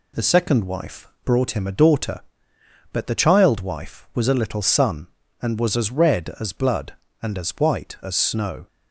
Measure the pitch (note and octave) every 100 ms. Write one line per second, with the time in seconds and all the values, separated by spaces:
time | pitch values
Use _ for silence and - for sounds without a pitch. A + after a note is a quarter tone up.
0 | _ - - F3+ F3+ C3 F#2 F#2 - -
1 | - _ - B2 B2+ A2 F#2+ G2 D#3+ C#3+
2 | - E2+ - _ _ _ _ _ _ A#2
3 | - A#2 D#3 G3 F#3 G#2 F#2 D#2 D#2 -
4 | - - A2+ C3 A2 G#2+ - - B2 D2+
5 | E2 _ _ _ A#2+ A2+ A#2 A#2 G#2+ C3
6 | E3 G2 D#2+ - G#2+ - C3 F#2+ C#2+ -
7 | _ _ A2 F#2+ F2 - D#3 G#2 - -
8 | A#2 - - A2 G2+ C2+ - _ _